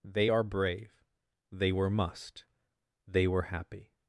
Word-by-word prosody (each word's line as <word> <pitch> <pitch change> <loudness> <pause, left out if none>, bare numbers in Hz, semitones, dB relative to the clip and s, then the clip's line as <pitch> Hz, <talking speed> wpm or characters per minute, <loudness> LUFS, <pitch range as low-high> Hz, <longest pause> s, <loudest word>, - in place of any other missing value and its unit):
They 105 +2 +2
are 115 0 +4
brave; 95 0 -3 0.5
they 95 -1 +1
were 95 +1 +1
must; 100 -4 -3 0.6
they 95 -1 +3
were 90 0 +1
happy." 90 -1 -10
95 Hz, 130 wpm, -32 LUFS, 95-105 Hz, 0.6 s, are